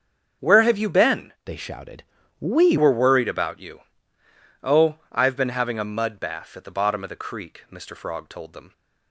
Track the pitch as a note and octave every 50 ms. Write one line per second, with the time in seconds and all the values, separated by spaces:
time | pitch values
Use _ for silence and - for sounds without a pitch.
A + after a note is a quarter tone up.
0 | _ _ _ _ _ _ _ _ C3 D3+ F#3+ A3 A3 A#3 A3 G3+ G#3+ G3+ D3+ F3+
1 | A3 C4+ A#3 E2+ - - _ _ _ - E2 D2 - - D#2+ B1 C#2 - A1 -
2 | _ _ _ _ _ _ _ _ - E3 A#3 D#4 F4 F4+ A3+ E3+ D3+ D3 B2 A2+
3 | B2+ C3 C3+ C3 A#2+ G#2 F2+ F2+ F2 D#2+ F2 F2+ F#2+ E2+ D2+ - _ _ _ _
4 | _ _ _ _ _ _ _ _ _ _ _ _ - C3 C#3+ D#3 D#3+ D#3 D3+ _
5 | _ _ - - B2+ C3+ B2+ B2 C3 B2+ B2 B2+ B2 A#2 A#2 A2 G#2 G#2+ G#2 A2
6 | A2+ A2+ G#2+ G2 F2 D#2+ E2 D#2+ - - - F#2+ _ F2 E2+ F#2+ G2+ G#2 G2+ G2
7 | F#2+ F2+ F2 _ - - A#2+ A2 F#2 D#2+ _ - _ _ F#2 - - - - -
8 | - F2+ E2 E2 D#2+ _ - F2+ D#2+ D#2+ D#2+ D#2 C2+ F#2 _ _ _ _ _ _
9 | _ _